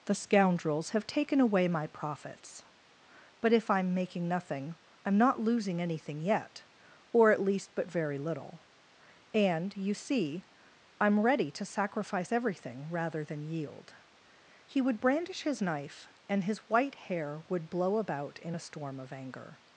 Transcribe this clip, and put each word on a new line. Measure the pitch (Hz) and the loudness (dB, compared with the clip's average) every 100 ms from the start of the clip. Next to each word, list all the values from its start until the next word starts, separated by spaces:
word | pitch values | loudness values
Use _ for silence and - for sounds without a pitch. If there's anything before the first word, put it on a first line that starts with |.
"The | - | 0
scoundrels | 202 - 202 190 175 165 151 160 | -2 4 6 6 4 0 -2 -2
have | 220 | -4
taken | - 294 294 285 | -2 -2 2 4
away | 240 196 180 | 4 4 2
my | 170 | 0
profits; | 156 - 151 143 - - - - - _ _ _ - - - _ | -4 -6 -8 -8 -12 -18 -18 -20 -20 _ _ _ -20 -20 -20 _
but | 226 | 4
if | 226 - | 4 4
I'm | 190 185 | 2 2
making | 185 185 185 170 | 0 -2 -4 -2
nothing | 180 - 139 139 165 _ _ | -2 -4 -8 -6 -12 _ _
I'm | 196 202 | 2 4
not | 254 247 | 4 4
losing | 220 240 196 170 | 0 0 0 -2
anything | 175 160 - 151 | -2 -4 -6 -4
yet, | 175 202 - - - _ - - _ | 0 0 -2 -18 -20 _ -20 -20 _
or | 233 220 | 6 6
at | 208 | 6
least | 196 196 - | 2 0 -2
but | - 185 | -6 -4
very | 175 151 143 | -2 -2 -2
little. | 151 143 - 165 _ _ _ _ - - _ | -4 -6 -8 -18 _ _ _ _ -20 -20 _
And, | 214 202 165 185 196 | 2 4 2 -2 -4
you | 196 | -4
see, | 202 - 277 151 165 - - - - _ _ | -4 -2 0 0 -4 -12 -20 -20 -20 _ _
I'm | 208 208 | 4 4
ready | 226 277 151 | 4 2 0
to | - | -4
sacrifice | 208 - 196 220 196 196 170 | -8 -4 -4 -4 -4 -4 -2
everything | 240 240 175 139 120 151 | -2 -2 -6 -10 -10 -6
rather | 170 165 156 | -4 -4 -4
than | 151 151 151 | -6 -8 -6
yield." | 165 143 107 - - - _ - - - - | -6 -6 -12 -20 -20 -20 _ -20 -20 -20 -20
He | - 277 | -4 0
would | 254 220 | 0 2
brandish | 254 285 349 370 | 2 2 -2 -4
his | 311 254 | -4 0
knife, | 185 147 143 - - - - | -2 -2 -6 -16 -20 -20 -4
and | 202 | -2
his | 180 208 - | 0 -4 0
white | 220 277 | 2 2
hair | - - 175 147 156 160 | -6 -6 -4 -4 -8 -4
would | 180 160 | -4 -4
blow | 175 185 214 | -2 0 0
about | 202 143 139 - | -2 -4 -6 -8
in | 170 | -8
a | 170 | -8
storm | - 160 143 135 | -8 -10 -10 -10
of | 131 | -12
anger. | 135 131 123 117 - _ | -12 -12 -12 -14 -18 _